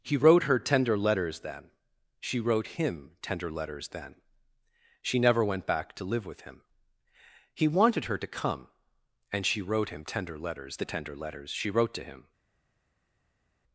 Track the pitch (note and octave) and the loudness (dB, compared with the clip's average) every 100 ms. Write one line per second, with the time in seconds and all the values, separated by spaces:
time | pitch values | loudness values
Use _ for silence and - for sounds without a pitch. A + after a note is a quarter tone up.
0 | - C#3+ D3 F3 C#3 B2+ - C#3 A#2+ G#2 | -2 6 8 8 6 0 4 4 4 2
1 | G#2 G#2 E2+ D#2 E2 C#2+ C#2 _ _ _ | 4 2 0 -4 -10 -12 -16 _ _ _
2 | _ _ - B2 A2+ A2 G#2+ - D#3 E2 | _ _ -6 -2 0 0 -2 -4 -4 -4
3 | C#2 _ - F2+ F2 D#2 D2+ D2 - - | -12 _ -6 -4 -4 -6 -6 -8 -10 -12
4 | C#2 C2+ _ _ _ _ _ _ _ _ | -12 -18 _ _ _ _ _ _ _ _
5 | - B2+ B2 A#2 G#2 G2 - D#2+ - - | -2 4 4 6 2 0 0 -2 -2 -10
6 | F#2 A#2 G2 D2 D2+ C2+ _ _ _ _ | -4 -4 -6 -16 -18 -20 _ _ _ _
7 | _ _ - - _ - D#3 E3+ A3+ F#3+ | _ _ -20 -20 _ 0 2 6 4 4
8 | A2+ G2+ - - C3+ C#2+ B1+ _ _ _ | -4 -4 -4 -4 -4 -4 -10 _ _ _
9 | _ _ _ G2+ F#2+ A2 F#2 A2 G#2 D#2+ | _ _ _ -4 -2 -2 -2 -2 -2 -6
10 | D#2 A2 F2 D#2 E2+ D2 C#2 - - E2+ | -6 -6 -6 -6 -6 -6 -10 -8 -6 -6
11 | D2 C#2+ D#2 C#2+ C#2+ - G#2 G#2 A#2 - | -8 -8 -8 -10 -10 -6 -2 0 0 -4
12 | D2+ C2 B1 _ _ _ _ _ _ _ | -12 -16 -20 _ _ _ _ _ _ _
13 | _ _ _ _ _ _ _ | _ _ _ _ _ _ _